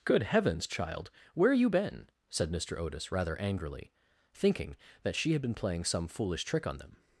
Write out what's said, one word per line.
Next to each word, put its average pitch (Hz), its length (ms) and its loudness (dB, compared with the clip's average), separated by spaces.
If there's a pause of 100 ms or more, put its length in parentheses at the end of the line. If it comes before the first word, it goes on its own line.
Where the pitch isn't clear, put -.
'Good 202 200 4
heavens! 98 420 2
child, - 460 -6 (240)
where 220 180 6
you 247 160 6
been?' 180 400 -2 (180)
said - 220 0
Mister 80 300 -4
Otis, - 320 -6
rather 90 280 0
angrily, 82 520 -4 (420)
thinking - 420 0 (280)
that 98 120 -2
she - 180 2
had 147 100 2
been 120 100 0
playing 87 300 -2
some 85 240 0
foolish 90 360 -2
trick - 220 -2
on 71 120 -4
them. 67 200 -16 (240)